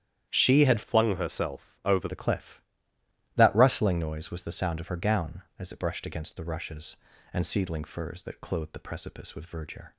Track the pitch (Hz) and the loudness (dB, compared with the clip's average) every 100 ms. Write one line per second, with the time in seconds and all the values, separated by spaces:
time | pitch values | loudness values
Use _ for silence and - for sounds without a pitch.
0 | _ _ _ - - 139 135 113 - 110 | _ _ _ 0 4 6 6 4 4 2
1 | 113 92 82 - 80 69 - _ 98 95 | 4 0 -2 -2 -4 -4 -16 _ 0 2
2 | 87 92 - 104 - - _ _ _ _ | 0 -4 -2 -4 -6 -20 _ _ _ _
3 | _ _ _ - 110 107 127 - 104 87 | _ _ _ 6 6 8 6 6 2 2
4 | 80 78 - 87 - - 90 82 82 87 | -2 -4 -6 -8 -4 -2 -2 -2 -6 -2
5 | 104 107 80 90 - - 95 - 87 - | 0 0 -2 -8 -18 -10 -8 -4 -4 -4
6 | 85 80 78 - 82 80 - 80 - - | -8 -6 -6 -6 -6 -6 -8 -8 -8 -8
7 | _ - _ 92 85 104 90 80 76 - | _ -20 _ 0 2 2 0 -4 -6 -8
8 | 80 82 - - - 85 78 - - 80 | -8 -8 -12 -14 -6 -4 -4 -12 -10 -8
9 | - - - - 80 82 78 - - | -8 -10 -12 -12 -10 -10 -8 -12 -14